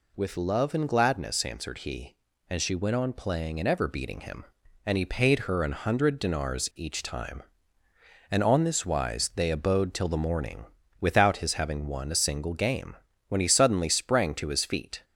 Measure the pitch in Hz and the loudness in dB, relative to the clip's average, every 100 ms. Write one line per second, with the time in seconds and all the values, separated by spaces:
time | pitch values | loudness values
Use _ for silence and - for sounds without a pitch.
0 | _ - 95 - 87 107 147 160 151 117 | _ -6 -4 -2 -2 0 0 -2 0 4
1 | 120 113 60 - - 58 - - 73 64 | 2 0 -4 -4 -4 -6 -10 -8 -8 -8
2 | 62 _ _ _ _ 90 - 90 104 120 | -10 _ _ _ _ -4 -2 -2 -2 -2
3 | 127 - 104 85 80 80 101 180 76 69 | -2 -4 -4 -4 -4 -2 0 0 -2 -4
4 | 62 50 - - - _ - - 107 98 | -6 -10 -12 -14 -14 _ -20 -10 -2 0
5 | 90 - 127 139 - 92 76 69 107 120 | 0 2 4 4 2 0 0 -2 -2 2
6 | 147 139 95 78 67 64 - - 80 - | 0 0 -2 0 -2 -4 -6 -6 -8 -8
7 | - 60 - 67 - _ _ _ _ _ | -6 -8 -8 -10 -16 _ _ _ _ _
8 | - - _ 101 104 139 165 156 90 76 | -20 -20 _ 2 4 4 4 0 0 0
9 | 62 58 - - 85 78 95 95 92 - | 0 -2 -4 0 0 2 2 2 2 -2
10 | 90 80 80 82 57 50 - _ _ _ | -2 0 0 0 -4 -8 -16 _ _ _
11 | 90 107 101 - 80 - 78 73 73 69 | 2 6 6 4 -4 -2 -2 -2 -4 -6
12 | 69 80 - 71 80 82 107 131 - - | -2 0 0 -2 -4 0 0 0 -8 -16
13 | _ _ _ 98 87 - 135 95 82 - | _ _ _ 0 4 6 6 6 2 0
14 | - 127 87 71 76 69 - 73 - - | 2 2 2 -2 -2 -2 -2 -4 -6 -16
15 | _ | _